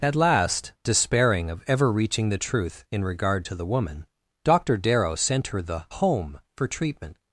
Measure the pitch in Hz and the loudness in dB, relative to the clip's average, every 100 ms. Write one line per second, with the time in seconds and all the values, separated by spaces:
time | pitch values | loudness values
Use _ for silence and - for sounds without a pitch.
0 | 143 147 165 131 87 - - _ - 107 | 0 2 4 4 2 -2 -8 _ 0 2
1 | - 120 123 95 82 85 - 131 135 107 | 2 4 4 2 -2 -6 -2 2 2 2
2 | 110 - 107 98 - 123 85 - - 104 | 0 0 0 0 0 -2 -2 -6 -6 -4
3 | 95 87 98 98 87 87 87 127 92 73 | -2 0 0 0 -4 -8 -2 -2 -2 -6
4 | - _ _ _ - 170 - 110 110 120 | -16 _ _ _ 2 2 4 0 2 2
5 | 87 80 - 135 - 98 85 82 - - | 0 -2 -2 -2 -2 -6 -4 -8 -8 -2
6 | 190 127 78 71 _ - 131 - 160 143 | 0 0 -4 -12 _ -8 -6 -4 -6 -6
7 | 76 - _ | -14 -16 _